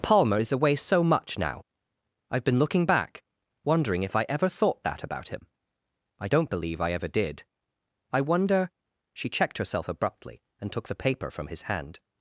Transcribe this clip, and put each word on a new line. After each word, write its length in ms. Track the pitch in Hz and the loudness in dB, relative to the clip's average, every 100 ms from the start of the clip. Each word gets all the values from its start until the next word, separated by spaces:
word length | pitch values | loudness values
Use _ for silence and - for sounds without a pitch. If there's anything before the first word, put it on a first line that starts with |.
"Palmer 380 | - 214 123 104 | 6 6 6 2
is 140 | 113 | 2
away 240 | 135 147 143 | 2 2 2
so 280 | - 180 | 2 2
much 340 | 170 156 - - | 4 2 0 -4
now. 240 | 78 - - _ _ _ _ _ _ | -4 -4 -16 _ _ _ _ _ _
I've 120 | 127 | -2
been 160 | 127 123 | 2 2
looking 260 | 147 180 | 4 2
back, 400 | 175 156 85 - _ _ _ _ | 2 2 0 -12 _ _ _ _
wondering 400 | 139 165 135 90 | 0 2 2 0
if 120 | 95 | 0
I 100 | 110 113 | -2 -2
ever 200 | 143 185 | -2 -2
thought 340 | - 208 - | 2 0 0
that 200 | - - | -6 -6
about 260 | - 67 - | -8 -10 -10
him. 180 | - - _ _ _ _ _ _ _ | -12 -14 _ _ _ _ _ _ _
I 80 | 101 | 0
don't 220 | 147 160 | 0 0
believe 320 | 90 85 80 | -4 -4 -2
I 100 | 85 | -2
ever 160 | 87 87 | -2 -2
did. 360 | 110 87 - - _ _ _ _ _ _ | -2 -2 -6 -18 _ _ _ _ _ _
I 80 | 135 | -2
wonder" 500 | 139 175 196 190 180 _ _ _ _ | 0 0 2 0 0 _ _ _ _
She 160 | - 151 | -10 -6
checked 280 | - 175 - | -2 -2 -2
herself 320 | 98 87 82 | -2 -2 -4
abruptly 520 | 82 104 _ - 58 _ _ | -2 -4 _ -18 -18 _ _
and 100 | 104 | -8
took 160 | 117 - | -8 -8
the 80 | |
paper 360 | 98 135 131 76 | -4 -2 -2 -6
from 160 | - 76 | -8 -8
his 160 | 80 | -8
hand. 360 | - 95 71 - _ _ | -4 -6 -6 -16 _ _